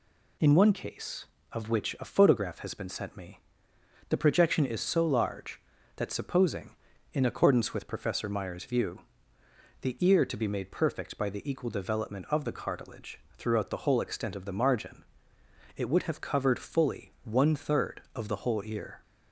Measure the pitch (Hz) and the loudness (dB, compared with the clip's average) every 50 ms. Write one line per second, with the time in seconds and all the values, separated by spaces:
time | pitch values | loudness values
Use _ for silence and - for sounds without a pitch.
0 | _ _ _ _ _ _ _ _ 165 147 143 165 202 214 196 - - 101 - - | _ _ _ _ _ _ _ _ 4 6 8 8 6 6 4 2 -4 -12 -10 -10
1 | - - - - - _ _ _ _ _ - 113 107 110 113 107 - - - - | -12 -12 -12 -14 -14 _ _ _ _ _ -8 -8 -2 0 -2 -2 -2 -4 -8 -8
2 | - - - - 202 180 131 101 98 90 - - - 95 - - 98 92 - - | -12 -2 4 6 8 8 6 4 2 -6 -6 -8 -10 -10 -8 -8 -8 -8 -6 -8
3 | 104 90 - - 90 92 95 - _ _ _ _ _ _ _ _ _ _ _ - | -8 -8 -8 -14 -14 -14 -18 -20 _ _ _ _ _ _ _ _ _ _ _ -20
4 | - _ - - - 151 - - 175 160 - - 147 123 117 107 - - - 170 | -4 _ -4 4 4 4 6 6 4 4 4 0 0 0 0 -4 -4 -2 0 0
5 | 170 160 139 120 104 - 95 95 - - - - _ _ _ _ _ _ _ - | 2 4 4 2 2 0 -2 -10 -14 -16 -16 -16 _ _ _ _ _ _ _ -8
6 | 120 - - - 117 - - 180 190 156 110 82 82 - - _ _ _ _ _ | -6 -6 -4 -8 -8 0 2 2 2 2 0 -6 -10 -12 -20 _ _ _ _ _
7 | _ _ - 143 131 123 - - - 151 131 123 113 - - 104 - - - 107 | _ _ -2 0 0 0 2 4 4 6 6 4 2 0 -6 -8 -6 -6 -10 -4
8 | - 117 - - - 101 101 101 98 92 87 90 - - 123 123 110 87 87 - | -4 -4 -4 -4 -6 -4 -4 -4 -4 -6 -8 -10 -8 -2 -2 0 0 -2 -4 -10
9 | - _ _ _ _ _ _ _ _ _ _ - - - _ - - 131 123 - | -18 _ _ _ _ _ _ _ _ _ _ -20 -20 -20 _ -6 -6 -6 -2 2
10 | 180 180 196 180 139 - - 107 110 101 101 101 95 - - - 160 147 - - | 4 4 6 6 4 2 -2 -4 -2 -2 -2 -4 -6 -8 -2 0 0 0 0 -4
11 | 87 - - - 107 104 95 101 - 143 135 - - 117 104 104 92 104 110 110 | -10 -10 -6 -4 -4 -4 -4 -6 -6 -6 -6 -4 -6 -4 -4 -4 -4 -2 -2 -2
12 | 107 - 104 98 95 - 147 156 139 127 - - - 98 90 - - - - - | -4 -4 -6 -10 -4 -2 -4 -2 -2 -4 -8 -6 -6 -6 -6 -6 -10 -16 -16 -16
13 | - - - - - - - - - 120 117 113 101 - - 95 - 147 135 120 | -16 -16 -16 -18 -20 -20 -20 -6 0 2 2 2 2 -2 -6 -2 0 0 2 2
14 | 101 - - - - 107 92 98 92 98 92 101 120 139 131 104 - - - - | 0 -4 -6 -6 -6 -6 -6 -6 -8 -6 -2 0 2 2 2 0 -2 -12 -16 -18
15 | - _ _ - _ _ _ _ - _ - - - - - - 127 117 139 175 | -20 _ _ -20 _ _ _ _ -20 _ -20 -20 -20 -18 -6 -6 -2 0 0 0
16 | - - 151 - - - - 139 131 135 123 - - - - 165 160 127 92 - | 0 0 -6 -6 -6 -2 -2 2 2 2 2 0 -4 -2 0 2 2 2 0 -6
17 | - - _ _ - 113 107 127 139 156 156 - - - 151 139 98 - - - | -12 -20 _ _ -12 -2 2 2 4 4 2 0 -2 -2 0 0 0 -2 -6 -14
18 | - - _ - 110 101 107 - - 127 113 107 98 110 107 101 - - - - | -20 -12 _ -8 -4 -4 -6 -2 -2 -2 -2 -2 -4 -6 -6 -8 -8 -10 -14 -18
19 | _ _ _ _ _ _ | _ _ _ _ _ _